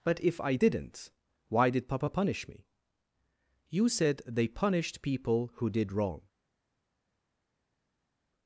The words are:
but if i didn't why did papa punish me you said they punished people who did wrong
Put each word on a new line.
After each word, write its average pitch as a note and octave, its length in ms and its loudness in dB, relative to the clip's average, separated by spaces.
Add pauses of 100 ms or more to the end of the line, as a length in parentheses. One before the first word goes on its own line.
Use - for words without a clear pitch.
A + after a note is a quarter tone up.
but E3+ 200 0
if E3+ 180 0
i C3+ 140 0
didn't B2+ 580 0 (380)
why B2 220 4
did B2+ 180 -2
papa C3+ 200 -2
punish F3+ 380 -2
me - 180 -20 (1040)
you G#3+ 200 2
said D3 380 2
they A#2+ 220 0
punished F3+ 540 -2
people B2 540 0
who A2+ 160 -2
did G2+ 220 0
wrong G2 300 -2 (2250)